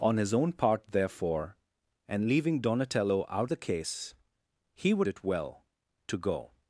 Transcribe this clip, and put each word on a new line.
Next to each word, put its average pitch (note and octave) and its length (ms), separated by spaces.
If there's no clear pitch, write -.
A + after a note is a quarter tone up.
On A2 160
his G#2 160
own D3 180
part, A2 360
therefore, F2+ 680
and G#2 200
leaving D3 320
Donatello A2+ 720
out A2 220
the - 100
case, - 580
he G3 180
would G3 140
it - 160
well E2 420
to G#2+ 80
go. E2 340